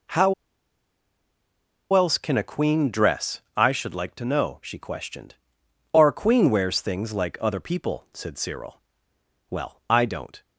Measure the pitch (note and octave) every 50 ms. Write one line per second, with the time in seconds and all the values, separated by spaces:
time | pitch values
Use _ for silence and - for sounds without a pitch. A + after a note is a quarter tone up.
0 | _ - - D#3+ F3+ G3 F#3+ _ _ _ _ _ _ _ _ _ _ _ _ _
1 | _ _ _ _ _ _ _ _ _ _ _ _ _ _ _ _ _ _ F#3+ F#3+
2 | F#3 E3 - - - - C#3 A2 G2 - - - D3+ D3+ D3+ D#3+ D3+ B2+ G2+ A2
3 | G#2+ F#2 C#2+ - - - - - _ _ _ G#2 A2 B2+ C#3 - - G2 - F2+
4 | - F#2 _ - A#2+ A#2+ C#3 D3 A#2 D2+ B1+ - - - - E2 - - E2+ -
5 | - - - C#2 G#1 - - _ _ _ _ _ _ _ _ _ _ _ - D#3+
6 | D#3 D3 - - - G#3+ B3 B3+ G3+ C3+ G#2+ G2 F#2 F#2 - - - G#2+ F#2 F#2
7 | A2 A2 G#2+ G2+ F2+ F2 - - - A2 G2 F#2 - - E3+ F3 - A2 D#2 B1+
8 | _ _ _ - - E2+ D2+ - - F2+ D2+ C2 A1+ G1+ - _ _ _ _ _
9 | _ _ _ _ _ _ _ _ _ _ F#2 E2+ C#2 - _ _ _ - A2+ A#2+
10 | B2 A2 F2+ D2+ A#1+ G1+ - - _ _ _